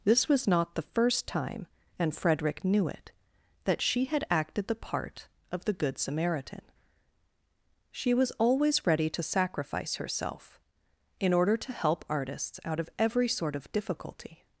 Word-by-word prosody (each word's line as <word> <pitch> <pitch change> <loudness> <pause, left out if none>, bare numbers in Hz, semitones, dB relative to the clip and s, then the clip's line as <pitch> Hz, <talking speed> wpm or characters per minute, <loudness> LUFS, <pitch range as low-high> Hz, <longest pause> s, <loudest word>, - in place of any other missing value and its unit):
This 225 +4 +6
was 275 -6 +3
not 170 -2 +3
the 165 - -1
first 235 +9 +2
time, - - -4 0.3
and 160 -3 +1
Frederick 155 -3 +1
knew 195 +1 +3
it, - - -10 0.5
that - - +1
she 250 +1 +3
had 295 +2 -1
acted 175 +4 0
the 225 - 0
part 225 - -6 0.2
of 180 0 -5
the 210 - +2
good 145 -7 -2
Samaritan. 155 0 -2 1.3
She 245 - 0
was 255 +1 +3
always 270 +4 +3
ready 160 -1 +4
to 170 - -3
sacrifice 185 +3 -1
herself - - -5 0.6
in 185 -3 +3
order 180 +5 +5
to 240 +3 -6
help 160 -9 0
artists 140 -3 -3
out 160 0 -3
of 165 - -3
every 235 +2 +3
sort 165 -12 -1
of 140 -1 -8
difficulty. 210 -1 -6
180 Hz, 155 wpm, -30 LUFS, 160-235 Hz, 1.3 s, This